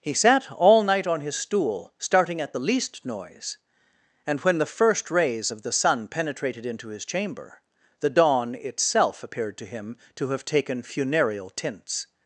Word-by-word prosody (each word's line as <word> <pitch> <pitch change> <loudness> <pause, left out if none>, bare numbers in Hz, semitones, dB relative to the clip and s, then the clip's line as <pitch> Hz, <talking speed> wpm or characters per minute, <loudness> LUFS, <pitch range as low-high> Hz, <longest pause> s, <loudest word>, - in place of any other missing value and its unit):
He 145 -2 -5
sat 260 +4 +5
all 210 +5 +8
night 195 -2 +2
on 165 -3 -1
his 145 0 -5
stool, 425 - -2
starting 175 -4 +2
at 145 - -8
the - - -5
least 250 +2 -2
noise; 420 0 -9 0.7
and 145 -2 -1
when 185 -3 +3
the 150 - -1
first 225 -6 +2
rays 120 - +1
of 110 - -7
the - - -7
sun 110 -3 +3
penetrated 135 -6 -5
into 115 -1 -8
his 105 -2 -10
chamber, 195 +3 -6 0.4
the 145 - +1
dawn 135 -8 +4
itself - - +1
appeared 105 -1 -7
to - - -12
him 115 0 -11 0.2
to 140 - -4
have 135 -1 -4
taken 135 -4 -1
funereal 130 -10 -1
tints. 95 - -6
150 Hz, 170 wpm, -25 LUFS, 120-190 Hz, 0.7 s, all